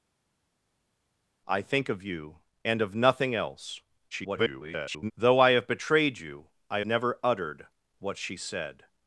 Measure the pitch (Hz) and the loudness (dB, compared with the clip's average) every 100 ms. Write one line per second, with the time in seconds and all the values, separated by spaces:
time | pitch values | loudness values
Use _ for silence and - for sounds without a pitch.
0 | _ _ _ _ _ _ _ _ _ _ | _ _ _ _ _ _ _ _ _ _
1 | _ _ _ _ - 98 101 139 135 101 | _ _ _ _ -2 -2 2 0 0 -4
2 | 98 85 76 78 _ _ 113 113 107 107 | -4 -8 -8 -16 _ _ -2 0 0 4
3 | 127 127 131 110 76 69 - - _ _ | 4 4 -2 -2 -4 -8 -14 -16 _ _
4 | _ - 95 95 90 67 76 82 71 76 | _ -10 -6 0 -2 -2 -8 -8 -8 -6
5 | 107 - 117 127 127 123 - 120 - 156 | -8 2 4 8 6 6 2 -6 2 2
6 | 151 113 78 71 - _ _ 104 104 117 | 2 -2 -14 -14 -18 _ _ -4 0 0
7 | 120 - 123 107 80 71 - _ _ _ | 0 0 0 0 -4 -8 -18 _ _ _
8 | 98 95 - 92 - 98 76 69 _ _ | -8 -6 -8 -10 -8 -6 -6 -10 _ _